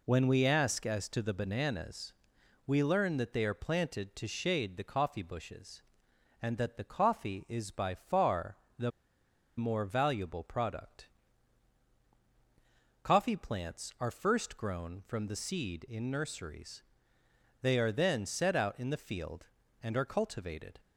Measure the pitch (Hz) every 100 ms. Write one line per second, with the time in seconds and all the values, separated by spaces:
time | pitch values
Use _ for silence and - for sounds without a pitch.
0 | - 127 131 131 131 156 131 - - 107
1 | - - 107 95 98 110 147 92 - -
2 | - _ _ _ _ _ - 143 143 190
3 | 196 147 120 - 107 101 - 165 165 -
4 | 98 - 110 - 170 175 104 90 98 135
5 | 147 - 85 87 - - - - _ _
6 | _ _ _ _ 117 117 117 - 104 -
7 | 214 - 107 95 - 117 104 - 95 92
8 | - 185 165 90 98 - _ - 120 -
9 | _ _ _ _ _ - 117 110 98 120
10 | 147 120 90 87 - 127 113 - - -
11 | - _ _ _ _ _ _ _ _ _
12 | _ _ _ _ _ _ _ _ _ _
13 | - 185 247 208 - 98 85 - - -
14 | 120 - 190 233 - - 107 87 85 92
15 | - 113 104 104 - 190 107 85 - 110
16 | 123 139 151 - 80 76 - - _ _
17 | _ _ _ _ _ _ 131 127 113 107
18 | 185 131 98 - 175 175 101 - 127 151
19 | - 95 78 82 - _ _ _ 117 113
20 | 135 - 220 - 90 80 95 - _